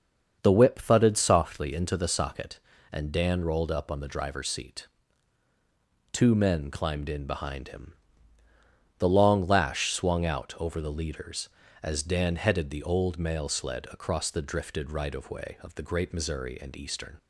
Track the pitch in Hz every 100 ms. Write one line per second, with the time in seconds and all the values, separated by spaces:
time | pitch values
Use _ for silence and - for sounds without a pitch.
0 | _ _ _ _ 101 98 127 - - 113
1 | 110 101 - 90 - - 73 73 90 90
2 | 87 - 71 - - - _ _ _ 82
3 | 76 85 87 90 82 80 80 76 - 73
4 | 69 76 71 71 - - 60 - - _
5 | _ _ _ _ _ _ _ _ _ _
6 | _ - 123 107 98 85 71 - 82 76
7 | 71 73 69 67 73 69 60 - - _
8 | _ _ _ _ _ _ _ _ _ _
9 | 92 95 101 101 90 98 73 - - -
10 | 90 85 85 69 - - 82 82 78 73
11 | 80 73 - - - _ _ - - 85
12 | 80 90 90 85 110 92 71 73 78 90
13 | 92 85 82 80 71 - 67 62 - -
14 | - 80 - - 71 82 - - 71 76
15 | 73 65 - - - - - - 78 85
16 | 90 85 80 71 64 64 71 - 71 -
17 | - 78